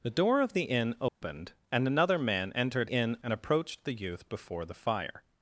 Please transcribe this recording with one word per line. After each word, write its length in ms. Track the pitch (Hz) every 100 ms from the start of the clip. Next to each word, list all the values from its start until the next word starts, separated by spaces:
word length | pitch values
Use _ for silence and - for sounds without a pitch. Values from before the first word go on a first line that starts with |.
The 60 | 120
door 320 | 165 202 277
of 120 | 262
the 100 | 190
inn 320 | 170 123 117 117
opened, 520 | 131 _ 98 73 85 - _
and 140 | 123
another 320 | 131 143 175 180
man 340 | 123 95 95
entered 380 | - 123 127
inn 320 | 113 123 117 117
and 100 | 120
approached 540 | 110 - 156 165 -
the 80 | -
youth 360 | 117 95 87 -
before 360 | - - 85
the 100 | 85
fire. 480 | - - 107 82 - _ _